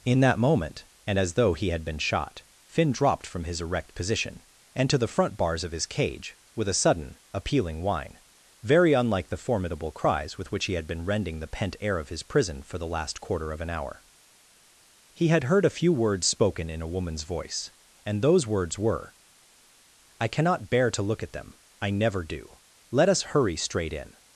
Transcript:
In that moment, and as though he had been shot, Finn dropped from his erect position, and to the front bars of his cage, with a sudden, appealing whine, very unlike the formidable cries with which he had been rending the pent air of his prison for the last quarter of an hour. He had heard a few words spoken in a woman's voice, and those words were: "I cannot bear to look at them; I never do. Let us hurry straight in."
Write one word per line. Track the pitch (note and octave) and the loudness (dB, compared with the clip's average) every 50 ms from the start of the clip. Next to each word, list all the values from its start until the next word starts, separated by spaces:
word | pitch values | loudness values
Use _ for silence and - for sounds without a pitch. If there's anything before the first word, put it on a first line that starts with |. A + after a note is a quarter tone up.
| _ | _
In | B2+ B2 C3 | 2 4 6
that | C3+ B2+ G2 G#2 | 6 6 6 4
moment, | A#2 C#3 E3 A2+ D#2+ C#2+ - - - - _ _ _ | 4 4 4 2 0 -4 -8 -14 -20 -20 _ _ _
and | - G2+ G2 | 0 2 2
as | F#2+ F2 E2+ | 2 2 2
though | - A#2+ G2+ E2 | 4 4 4 4
he | - G#2+ F2+ | 2 0 -2
had | E2 D#2+ D#2+ | -2 -2 -4
been | E2 D#2 D2+ | -6 -6 -4
shot, | - - A2 F2+ D2 - - - - _ _ _ _ | -2 -2 -2 -2 -4 -6 -12 -20 -20 _ _ _ _
Finn | _ - - E3 D3+ | _ 0 2 2 2
dropped | A#2 - C#3+ C3+ C3 - - | 2 2 2 2 2 0 -4
from | - - F2+ E2+ | -10 -8 -6 -6
his | E2+ F2 D#2+ | -4 -4 -4
erect | E2+ E2 F2+ E2+ - - - | -4 -2 -2 -4 -4 -6 -8
position, | - F2+ F#2+ A2+ - - - - - - _ _ _ _ _ _ | -6 -2 -2 -2 -2 -2 -6 -8 -16 -20 _ _ _ _ _ _
and | - C3 C3+ | -2 0 2
to | - | 2
the | C3+ A#2 | 2 0
front | - - - F#3 - F#2+ | 0 2 0 0 0 0
bars | - F#2+ E2+ E2 E2 F2 | -2 -2 0 0 -2 -4
of | E2 | -6
his | E2 D#2+ - | -6 -6 -6
cage, | - - - C3+ D#2+ C2 - - - - _ _ _ _ | -6 -2 -2 -2 -2 -4 -8 -14 -16 -18 _ _ _ _
with | A#2 G#2+ | -4 -2
a | G2 F2+ | 0 0
sudden, | - - E3+ C3 E2+ C#2+ B1 - - _ _ - | 2 4 4 4 4 -2 -12 -14 -20 _ _ -8
appealing | G2+ - - D3 C#3 G2 E2 D#2 D#2+ F2 | -8 -4 0 0 0 0 0 -6 -4 -2
whine, | G2+ F#2+ D2+ C2 - - - - _ _ _ _ _ _ _ - | -2 -2 -2 -4 -8 -16 -20 -20 _ _ _ _ _ _ _ 2
very | G#2+ C#3+ F3 F3+ D#3+ C#3+ | 4 6 6 8 8 6
unlike | B2 B2 A#2 G#2 F#2 F2 - | 4 4 4 2 0 0 -2
the | G2+ | -6
formidable | - - - B2 G2 F#2 E2+ E2 D2+ D#2+ D#2 | -6 -2 -2 0 0 0 -2 -4 -4 -6 -8
cries | - - - D#3 G2 D2 D2 D2+ - - | -6 -2 0 0 0 0 -2 -6 -8 -10
with | F#2 - | -8 -6
which | - F#2+ - | -4 -4 -2
he | - F#2 | -2 -2
had | E2+ D#2+ | -4 -4
been | D#2 E2+ E2 E2+ | -4 -6 -4 -2
rending | F#2 G2+ G#2+ G2+ E2+ D#2+ D#2+ | -2 -2 -2 -2 -4 -6 -8
the | D#2 | -8
pent | - - - A2+ F2+ - - | -10 -6 -4 -4 -6 -4 -4
air | G#2 G#2 G2 E2+ | -4 -2 -2 -2
of | D2+ - | -4 -6
his | E2+ D#2+ - | -10 -10 -10
prison | _ - D3+ A#2+ F2+ D2 C#2 C#2 | _ 0 0 2 2 -4 -10 -12
for | - - E2+ | -10 -8 -8
the | E2+ | -6
last | E2 E2+ D#2+ D#2 - - - | -4 -4 -4 -4 -6 -8 -12
quarter | - - G2+ D#2+ D#2+ D#2 | -6 -4 -4 -4 -4 -6
of | D#2 D#2 | -6 -6
an | E2 E2 | -6 -6
hour. | E2+ D#2+ C#2+ B1+ - - - _ _ _ _ _ _ _ _ _ _ _ _ _ _ _ _ _ _ _ _ _ _ | -4 -6 -6 -8 -10 -14 -20 _ _ _ _ _ _ _ _ _ _ _ _ _ _ _ _ _ _ _ _ _ _
He | - E3+ | 0 2
had | D#3+ E3 D#3+ C3 | 4 4 4 4
heard | B2 F#3 G3+ F3+ | 4 2 4 4
a | D3+ - - | 2 0 2
few | E3 F3 F3 | 2 2 4
words | A#2+ A2+ G#2+ G2+ F#2 E2+ | 4 2 2 2 2 0
spoken | - - - A2+ G2 - - E2 D#2+ | -2 2 4 2 2 2 -2 -8 -6
in | D#2+ D#2+ | -6 -8
a | E2 | -6
woman's | E2 E2+ F#2 F2+ E2+ D#2+ D#2 D#2 | -4 -4 -4 -4 -4 -6 -8 -6
voice, | - F2 D#2 - - - - - - - _ _ _ _ _ _ | -6 -6 -6 -6 -6 -8 -10 -10 -10 -16 _ _ _ _ _ _
and | G#2 G#2 G#2 G#2 | -4 -2 2 4
those | C#3+ F3 F#3+ B2+ | 4 4 4 4
words | G#2+ G#2+ G2 F2+ E2 - G2 | 2 0 0 0 -2 -2 0
were: | G2+ A2+ F#2 - - - - _ _ _ _ _ _ _ _ _ _ _ _ _ _ _ _ _ _ _ _ _ | 0 0 0 0 -4 -12 -20 _ _ _ _ _ _ _ _ _ _ _ _ _ _ _ _ _ _ _ _ _
"I | A#2 | -4
cannot | A2+ - - D#3 F3 F3+ - G#2+ - | -2 0 2 2 2 2 0 0 0
bear | B2 B2 B2+ A#2 | 2 4 4 2
to | - - G2+ | 0 0 -2
look | G2+ A2+ - | -2 -2 -4
at | - - - | -4 -10 -10
them; | C#2+ - - - _ _ _ _ _ | -14 -14 -14 -20 _ _ _ _ _
I | G#2+ G2+ | -4 -2
never | G2+ G2+ G#2+ A2+ G2 F#2+ E2+ | 0 2 2 2 0 -2 -6
do. | D#2+ F2 C#2+ - - - - _ _ _ _ _ _ | -6 -8 -10 -10 -16 -20 -20 _ _ _ _ _ _
Let | A#2 C3 E3 | 2 4 4
us | G3 F#3 - - - | 4 4 2 0 0
hurry | - D3+ B2+ G2 D#2+ | 2 2 2 2 0
straight | - - - - F#2+ E2 D#2 D2+ | -2 -6 -4 -2 -2 -2 -2 -6
in." | D2 B1 - - _ _ _ _ | -8 -10 -12 -18 _ _ _ _